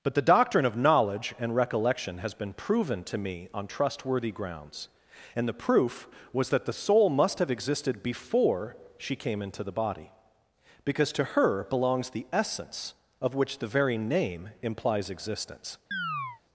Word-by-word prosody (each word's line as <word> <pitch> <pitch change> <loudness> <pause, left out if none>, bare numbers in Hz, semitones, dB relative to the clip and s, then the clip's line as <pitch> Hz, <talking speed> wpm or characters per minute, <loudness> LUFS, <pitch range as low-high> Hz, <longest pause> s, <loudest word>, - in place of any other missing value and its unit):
But 140 - -1
the 145 - +5
doctrine 180 - +6
of 120 -4 +1
knowledge 120 -5 +4
and 115 -1 -3
recollection 120 -6 +1
has 105 +2 -5
been 100 -2 -7
proven 205 - -1
to - - -4
me 95 -3 -7
on 100 0 -6
trustworthy 130 -2 -1
grounds; 85 -8 -9 0.5
and 120 0 0
the - - -2
proof 250 - +2 0.2
was - - -1
that - - +2
the - - -2
soul 210 -1 +5
must 145 +8 +3
have 180 -7 +1
existed 130 +3 -1
before 245 - 0 0.2
she - - -4
came 110 -7 -3
into 100 +1 -7
the 100 -2 -8
body, 105 -8 -4 0.7
because 145 +1 +2
to 145 -3 -1
her 100 - +4
belongs 130 -1 0
the - - -7
essence - - -2 0.3
of - - 0
which 135 0 0
the 115 - -4
very 130 +1 +2
name 100 -3 -1
implies 110 -4 -1
existence. 100 +3 -7
120 Hz, 160 wpm, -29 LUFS, 100-140 Hz, 0.7 s, doctrine